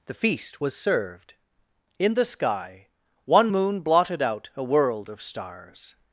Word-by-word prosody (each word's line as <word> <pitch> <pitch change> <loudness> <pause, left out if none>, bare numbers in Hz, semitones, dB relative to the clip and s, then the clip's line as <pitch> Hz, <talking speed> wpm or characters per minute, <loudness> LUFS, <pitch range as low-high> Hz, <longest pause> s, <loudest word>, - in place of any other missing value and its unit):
The - - -9
feast 225 - -1
was 140 -2 -2
served. - - -2 0.6
In 205 +4 +2
the 245 0 +3
sky 95 - -2 0.4
one 220 -1 +5
moon 195 0 0
blotted 170 +2 +2
out 110 -1 -3
a 135 - -7
world 125 -6 0
of 105 - -14
stars. - - -8
165 Hz, 145 wpm, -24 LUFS, 120-200 Hz, 0.6 s, one